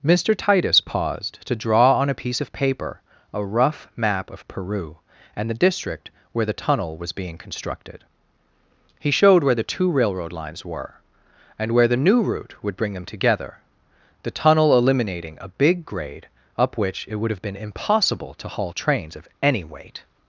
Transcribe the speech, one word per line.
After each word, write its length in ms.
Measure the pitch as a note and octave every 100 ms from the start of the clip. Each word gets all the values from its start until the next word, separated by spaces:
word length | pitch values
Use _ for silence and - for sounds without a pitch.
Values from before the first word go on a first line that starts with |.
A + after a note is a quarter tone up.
Mister 300 | C#3+ F3 -
Titus 480 | G#3 - G3 G2+ -
paused 640 | - F#2+ D#2+ D2+ - -
to 100 | -
draw 440 | A2+ A2+ A2 B2+ B2+
on 100 | C#3
a 60 |
piece 260 | B2+ B2 B2
of 100 | C#3
paper 500 | - C3+ C3 D#2 - _ _ _
a 140 | G2+
rough 420 | G2 A2 C#3 - -
map 380 | - A2 F#2+ -
of 160 | - -
Peru, 500 | - F#2 G#2 D#2+ D#2+ _ _ _
and 140 | - A2
the 180 | A#2 F#3
district 420 | - G2 D#2+ - _ _
where 140 | A#2
the 80 | G#2+
tunnel 440 | - - C#3 E2+ D#2+
was 140 | E2+
being 260 | - F#2 E2
constructed. 680 | - - F#2 C#2 - - _ _ _ _ _ _ _ _ _ _
He 140 | D3
showed 320 | C3+ G3+ F#3
where 120 | C#3
the 80 | A#2
two 280 | A2 - F#3
railroad 400 | C#3+ A2+ F#2 E2
lines 320 | E2 D#2 E2
were, 320 | F2 E2 - - _ _ _ _ _ -
and 160 | A2+
where 140 | A#2 A#2+
the 100 | A#2+
new 240 | D#3 A#3+
route 340 | D#3 F2+ A2+ -
would 140 | G2+ F#2+
bring 160 | G#2
them 120 | F#2+
together, 520 | F2 G2 B2 G2+ C2+ - _ _ _ _ _ _
the 80 | B2
tunnel 460 | - D#3 D#3+ D#3 B2+
eliminating 600 | B2 C3+ G#2+ F2 E2+ D#2
a 80 | F#2+
big 360 | - D3 F3+
grade 420 | D#3 G2 D2 D2+ - _ _ -
up 200 | C3 -
which 280 | F#2+ - -
it 60 |
would 160 | G#2+ G#2+
have 100 | G2+
been 160 | G#2 G2
impossible 760 | G#2+ - - G#3+ - G#2+ C#2
to 120 | - -
haul 240 | - F2+
trains 460 | - - C3+ D#2 -
of 100 | - _
any 240 | C#3+ A#2+
weight. 400 | D#2 C#2+ - - _ _